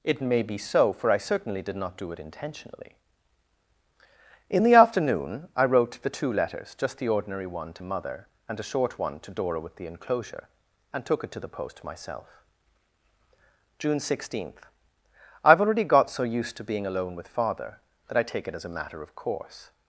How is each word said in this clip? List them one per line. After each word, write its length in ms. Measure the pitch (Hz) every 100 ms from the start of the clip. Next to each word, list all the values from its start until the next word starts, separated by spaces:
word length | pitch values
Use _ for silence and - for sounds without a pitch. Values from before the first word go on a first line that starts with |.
It 180 | - 135
may 200 | 127 123
be 160 | 110 101
so, 360 | - 175 117
for 180 | - 117
I 60 | 101
certainly 440 | - 202 - 98
did 140 | 92
not 220 | 98 92 90
do 140 | 90
it 80 | 82
intentionally. 760 | 76 - 151 151 - - - _ _ _ _ _ _ _ _ _ _ _ _ _ - - _
In 140 | 208
the 100 | 226
afternoon 720 | 233 226 196 147 92 69 117 175
I 100 | -
wrote 340 | 131 123 120 -
the 100 | -
two 240 | - 139
letters, 420 | 101 82 - -
just 220 | - 135 -
the 100 | 120
ordinary 400 | 107 101 98 92
one 240 | 87 80
to 100 | 82
Mother 460 | 90 95 69 67 - _ -
and 100 | 110
a 100 | 107
short 280 | 135 123 -
one 220 | 82 73
to 100 | -
Dora 300 | 92 92 82
with 160 | 80 -
the 100 | 85
enclosure, 640 | 85 - 123 107 50 - _ _ _ _
and 140 | 135 -
took 180 | 151
it 60 | 107
to 80 | 104
the 80 | 80
post 360 | - 73 -
myself. 580 | 78 78 - 67 - - _ _ _ _ _ _ _ _ _ _ _ _ _ _
June 220 | 151 147
sixteenth. 720 | - 135 - 120 85 - - _ _ _ _ _ - -
I've 180 | 147 165
already 220 | 208 220
got 260 | 202 143 -
so 140 | -
used 320 | 123 117 113 -
to 80 |
being 220 | 104 104 98
alone 280 | 95 92
with 140 | 87 -
Father 520 | - 113 95 57 - _ _ -
that 100 | 120
I 60 |
take 240 | 113 107 92
it 80 | 82
as 100 | 87
a 100 | 85
matter 260 | 76 80
of 120 | 76
course. 560 | - - 104 - - - _